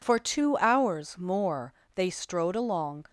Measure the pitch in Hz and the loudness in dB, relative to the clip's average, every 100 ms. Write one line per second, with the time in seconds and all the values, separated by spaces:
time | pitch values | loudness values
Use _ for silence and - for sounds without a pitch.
0 | - 233 - - 294 285 220 254 247 160 | 4 2 2 0 2 4 4 4 2 0
1 | 151 - 180 196 196 143 123 _ _ - | -6 -8 -4 0 0 -2 -6 _ _ -2
2 | 185 - - 180 170 208 240 180 151 147 | -2 -4 -6 -2 0 0 -2 -2 -2 -6
3 | 151 | -14